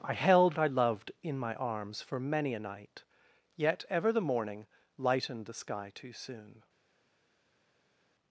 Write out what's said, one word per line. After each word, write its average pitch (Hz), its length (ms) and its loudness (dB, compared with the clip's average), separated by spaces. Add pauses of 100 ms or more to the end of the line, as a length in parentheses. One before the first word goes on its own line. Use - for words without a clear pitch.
I 131 100 -2
held 180 440 8
I 156 100 4
loved 120 440 2 (100)
in 147 160 -4
my 117 180 -4
arms 107 460 -4
for - 160 -6
many 143 360 -2
a 107 60 -6
night, 101 440 -12 (540)
Yet 160 320 0
ever 180 240 0
the 220 80 0
morning 107 460 -2 (300)
lightened 131 500 -2
the 117 60 -12
sky 101 400 -8
too 123 200 -16
soon. 110 500 -14 (1700)